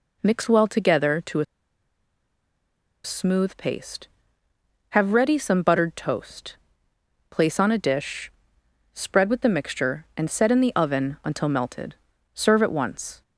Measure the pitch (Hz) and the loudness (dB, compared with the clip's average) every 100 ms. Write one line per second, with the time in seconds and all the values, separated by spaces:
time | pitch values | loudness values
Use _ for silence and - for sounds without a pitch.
0 | _ _ 196 233 - 226 214 226 185 156 | _ _ 0 0 4 4 4 2 2 4
1 | 147 156 - 156 151 _ _ _ _ _ | 2 -2 -2 -4 -4 _ _ _ _ _
2 | _ _ _ _ _ _ _ _ _ _ | _ _ _ _ _ _ _ _ _ _
3 | - - 185 190 190 - - - - - | -12 -4 0 0 -2 -4 -6 -6 -10 -18
4 | - _ _ _ _ _ _ _ _ 208 | -18 _ _ _ _ _ _ _ _ 0
5 | 196 226 277 302 - 185 175 170 170 - | 2 2 2 0 0 2 4 2 0 -4
6 | - 107 - - - - _ _ _ _ | -4 -6 -6 -18 -20 -20 _ _ _ _
7 | _ _ _ - 160 - 202 226 139 135 | _ _ _ 0 0 2 0 0 0 -2
8 | - - - _ _ _ _ _ _ - | -4 -14 -16 _ _ _ _ _ _ -14
9 | - 196 196 247 247 160 - - 127 151 | 0 2 2 2 0 0 -4 -4 -4 -4
10 | - - 156 - 220 247 254 - 151 139 | -10 -6 -4 0 2 4 2 0 0 0
11 | 135 151 156 151 151 135 123 - - - | -2 -4 -8 -4 -2 -2 -4 -8 -14 -16
12 | _ _ _ - - 214 220 156 120 - | _ _ _ -2 2 4 2 0 -4 -6
13 | - - _ | -14 -16 _